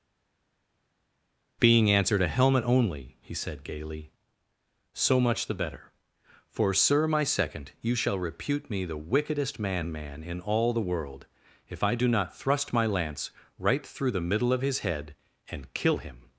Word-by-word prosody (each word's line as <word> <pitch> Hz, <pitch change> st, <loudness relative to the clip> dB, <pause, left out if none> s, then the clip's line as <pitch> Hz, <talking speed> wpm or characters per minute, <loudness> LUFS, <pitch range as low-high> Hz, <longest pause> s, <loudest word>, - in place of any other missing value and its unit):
Being 115 Hz, -3 st, +7 dB
answered 100 Hz, 0 st, +4 dB
a 90 Hz, -, +3 dB
helmet 130 Hz, +3 st, +3 dB
only, 110 Hz, -, 0 dB
he -, -, -12 dB
said -, -, -6 dB
gaily, 75 Hz, 0 st, -9 dB, 0.8 s
"So 130 Hz, -1 st, +4 dB
much 120 Hz, -2 st, +1 dB
the -, -, -3 dB
better; -, -, -6 dB, 0.6 s
for, 95 Hz, -, 0 dB
sir 145 Hz, +11 st, +5 dB
my 155 Hz, -1 st, +2 dB
second, 80 Hz, -, -1 dB
you 120 Hz, +2 st, 0 dB
shall 100 Hz, -3 st, 0 dB
repute 125 Hz, -, -4 dB
me 95 Hz, -3 st, -2 dB
the 75 Hz, -3 st, -7 dB
wickedest 145 Hz, -, -1 dB
man 90 Hz, -5 st, -2 dB
man 75 Hz, 0 st, -9 dB
in 85 Hz, +1 st, -6 dB
all 110 Hz, +5 st, +1 dB
the 115 Hz, -5 st, -2 dB
world, 75 Hz, -6 st, -5 dB, 0.4 s
if -, -, -5 dB
I 120 Hz, -, +2 dB
do 125 Hz, +1 st, +2 dB
not 105 Hz, -7 st, 0 dB
thrust 140 Hz, +1 st, 0 dB
my 115 Hz, -2 st, +3 dB
lance 85 Hz, -8 st, -2 dB, 0.3 s
right 140 Hz, +3 st, +1 dB
through 130 Hz, -2 st, -2 dB
the 90 Hz, -4 st, -2 dB
middle 120 Hz, +7 st, +2 dB
of 130 Hz, -, -1 dB
his 135 Hz, -1 st, 0 dB
head 75 Hz, -6 st, -4 dB, 0.3 s
and 70 Hz, -, -10 dB
kill -, -, +2 dB
him." -, -, -14 dB
105 Hz, 165 wpm, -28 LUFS, 80-125 Hz, 0.8 s, Being